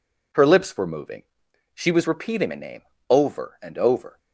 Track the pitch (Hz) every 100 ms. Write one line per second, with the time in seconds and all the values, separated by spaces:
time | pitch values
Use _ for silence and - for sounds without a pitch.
0 | _ _ _ - 143 185 - - 90 78
1 | - 53 _ _ _ _ _ - 170 170
2 | 165 156 - 220 117 71 67 60 _ _
3 | _ 139 143 - 62 _ 85 82 110 123
4 | - _ _